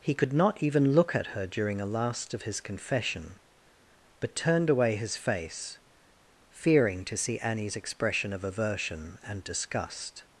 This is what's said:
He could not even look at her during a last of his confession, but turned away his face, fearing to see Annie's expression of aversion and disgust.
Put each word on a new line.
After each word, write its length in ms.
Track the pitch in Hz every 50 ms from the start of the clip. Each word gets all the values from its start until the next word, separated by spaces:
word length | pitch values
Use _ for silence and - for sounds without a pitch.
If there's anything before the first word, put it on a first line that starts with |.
| -
He 120 | - 143
could 180 | - 143 131 135
not 300 | 151 180 214 - - 156
even 300 | 147 139 147 139 139 139
look 220 | 165 175 - -
at 120 | 120 95
her 180 | - - 104 95
during 340 | 92 - 113 107 104 101 101
a 60 | 101
last 480 | 98 107 113 117 120 117 - - - -
of 80 | 110
his 180 | - 113 101 -
confession, 760 | - - 101 90 - - 139 120 104 - - 90 80 82 90 - _ _ _ _ _ _ _ _ _ _ _ _ _ _ _ _
but 160 | - - -
turned 320 | - - 165 165 170 170
away 280 | 156 143 123 123 113 110
his 200 | 101 117 104 -
face, 600 | - - 127 107 90 82 80 - - - - - - _ _ _ _ _ _ _ _ _ _ _ _ _ _
fearing 560 | - - - 165 156 147 123 104 92 92 92
to 100 | - 113
see 220 | 101 - - 117
Annie's 380 | 107 - 113 113 110 107 104 -
expression 580 | 107 - - - _ 113 107 95 - - 104 98
of 100 | 92 98
aversion 760 | 98 95 107 110 107 104 - - - 85 78 78 85 - - -
and 200 | - 104 98 -
disgust. 800 | - 87 - - - - 113 87 - - - - - _ - - _ _ _